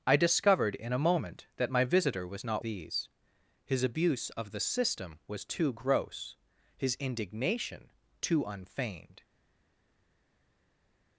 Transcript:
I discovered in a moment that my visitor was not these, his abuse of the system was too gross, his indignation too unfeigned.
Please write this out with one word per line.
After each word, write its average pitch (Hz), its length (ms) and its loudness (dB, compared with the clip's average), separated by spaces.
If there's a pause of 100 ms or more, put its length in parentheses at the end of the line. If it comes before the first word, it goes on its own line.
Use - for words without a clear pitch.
I 131 80 8
discovered 160 580 4
in 117 200 -4
a 135 120 0
moment 160 400 0 (120)
that 123 120 0
my 127 160 4
visitor 127 420 2
was 98 160 -8
not 110 220 -2
these, 95 480 -6 (560)
his 127 200 2
abuse 139 460 0
of 107 220 -6
the 104 80 -6
system 90 680 -2
was 104 180 -6
too 147 260 0
gross, 120 640 -2 (400)
his 127 240 0
indignation 120 880 -4 (320)
too 156 240 2
unfeigned. 101 760 -8 (2000)